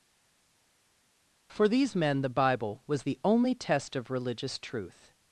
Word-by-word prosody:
For 210 -1 +5
these 245 -2 +2
men 145 -5 +2
the 135 - -1
Bible 125 -5 +1
was 145 -4 -2
the 135 +2 -4
only 240 +6 +4
test 145 - -2
of 130 -3 -6
religious 125 0 -4
truth. - - -11
140 Hz, 135 wpm, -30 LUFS, 130-210 Hz, -, For